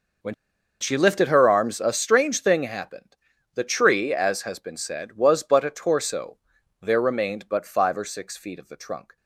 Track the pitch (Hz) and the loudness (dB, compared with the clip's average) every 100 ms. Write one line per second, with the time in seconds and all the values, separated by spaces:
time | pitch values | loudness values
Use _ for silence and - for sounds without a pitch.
0 | _ _ 107 - _ _ _ _ - 135 | _ _ -14 -14 _ _ _ _ -4 2
1 | 190 196 147 147 123 101 113 - 117 - | 2 4 4 6 6 6 2 -2 -2 -2
2 | - 233 302 233 202 165 127 107 85 - | 2 2 2 -2 0 0 0 -10 -12 -16
3 | _ _ _ _ _ - 123 - 233 101 | _ _ _ _ _ -8 -6 2 2 2
4 | 120 92 95 98 113 92 90 82 - 76 | -2 0 0 -2 -8 -12 -14 -12 -10 -10
5 | 92 107 131 156 - 135 143 - 175 151 | -12 0 2 2 2 2 2 -6 -2 -2
6 | - 85 - _ _ _ _ _ 95 113 | -2 -8 -10 _ _ _ _ _ 0 0
7 | 127 120 101 104 - 104 - - 92 92 | 2 0 -4 -4 -4 -4 -2 0 0 -2
8 | 101 - 92 - 104 87 69 76 - 78 | -10 -12 -14 -14 -14 -14 -16 -20 -14 -14
9 | _ _ | _ _